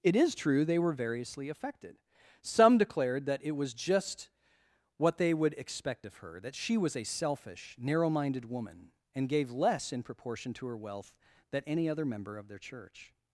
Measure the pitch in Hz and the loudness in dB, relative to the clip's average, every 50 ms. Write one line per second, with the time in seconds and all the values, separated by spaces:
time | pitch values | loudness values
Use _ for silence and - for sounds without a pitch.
0 | - 185 170 233 339 330 - - - 156 135 139 156 160 170 170 170 170 156 127 | 4 4 6 6 4 4 2 0 2 2 4 4 4 2 2 2 2 2 0 0
1 | 120 113 117 120 120 - - 143 139 143 151 - - 285 - _ - 87 - _ | -2 -4 -2 -4 -6 -10 -10 -10 -8 -10 -8 -8 -8 -10 -8 _ -18 -20 -20 _
2 | _ _ _ _ - - - _ - - - - 226 233 247 233 208 - - 160 | _ _ _ _ -20 -20 -20 _ -12 0 8 8 10 10 10 8 6 4 2 0
3 | 131 123 127 139 139 143 139 135 - 151 156 139 143 131 117 117 - 165 190 196 | 0 2 0 -2 0 -2 -2 -2 -2 -4 -2 -2 -2 -4 -4 -6 0 2 2 2
4 | - - - - - _ _ _ _ _ _ _ _ _ _ _ _ _ _ - | 2 -2 -12 -12 -16 _ _ _ _ _ _ _ _ _ _ _ _ _ _ 2
5 | 151 170 165 - 180 170 165 156 156 151 - - 131 - - - - 143 120 _ | 2 2 4 4 2 2 2 2 2 0 0 -2 -12 -10 -12 -8 -6 -8 -8 _
6 | - 104 - - - 85 82 90 98 127 139 - - - 226 220 185 147 - 127 | -12 -16 -16 -14 -16 -16 -14 -12 -12 -12 -10 -8 -2 0 2 2 2 0 0 -4
7 | 107 - - - - 147 143 - - 110 85 - - - - - 120 135 156 165 | -6 -6 -6 -4 -2 -2 -2 -4 -8 -16 -14 -14 -16 -18 -14 -6 -2 0 2 4
8 | 165 160 156 151 143 139 131 131 117 113 123 123 113 87 85 87 87 - _ _ | 4 4 2 2 0 0 -2 -4 -6 -8 -8 -8 -8 -8 -12 -18 -20 -20 _ _
9 | _ _ _ 135 135 127 147 151 143 120 120 131 165 226 214 135 - - - 123 | _ _ _ -4 -2 0 0 0 0 -2 -2 0 0 2 0 0 -6 -6 -8 -8
10 | 120 - 117 - - 123 113 - - 127 117 - 131 123 120 107 107 104 101 101 | -8 -8 -14 -12 -8 -10 -8 -8 -8 -10 -8 -8 -8 -8 -8 -8 -8 -8 -8 -10
11 | 98 - _ _ _ _ _ _ _ _ - 139 - 151 151 170 165 160 151 156 | -10 -14 _ _ _ _ _ _ _ _ -6 -6 -4 -2 -2 0 0 0 -2 -2
12 | 156 135 117 101 98 104 104 104 101 104 104 98 - - 131 123 98 - _ - | -2 -4 -4 -6 -8 -10 -10 -12 -12 -14 -16 -16 -14 -14 -14 -14 -16 -18 _ -20
13 | - - _ _ _ _ | -20 -20 _ _ _ _